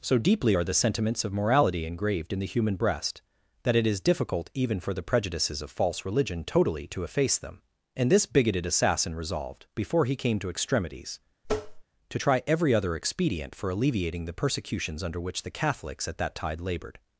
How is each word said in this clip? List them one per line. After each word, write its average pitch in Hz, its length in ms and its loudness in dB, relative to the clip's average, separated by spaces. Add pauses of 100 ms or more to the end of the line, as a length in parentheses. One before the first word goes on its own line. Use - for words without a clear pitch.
So - 160 2
deeply 123 380 4
are 87 100 4
the 85 100 -2
sentiments 113 520 0
of 101 80 -2
morality 101 520 2
engraved 87 460 -2
in 95 80 -2
the 98 80 -2
human 107 300 0
breast, 90 440 -2 (420)
that 117 120 2
it 117 100 4
is 104 140 2
difficult 117 540 0
even 113 260 0
for 95 140 -4
the 90 100 -4
prejudices 85 580 0
of 73 80 -10
false - 380 -2
religion 95 380 0
totally 90 440 0
to - 140 -6
efface 127 340 0
them; - 280 -12 (320)
and 127 160 2
this 202 160 4
bigoted 107 360 2
assassin 87 520 0
resolved, 80 580 -6
before 135 320 2
he 135 100 0
came 117 220 0
to 95 120 -4
extremities, 85 680 -2 (920)
to - 80 -4
try 131 320 2
every 160 260 4
other 95 220 2
expedient 80 580 -2
for - 140 -4
alleviating 92 560 0
the 85 80 -6
persecutions 90 720 -4
under 85 160 -4
which 90 220 -6
the 92 80 -8
Catholics - 580 -4
at 90 80 -8
that 82 180 -2
tide 80 280 -6
labored. 87 380 -6 (200)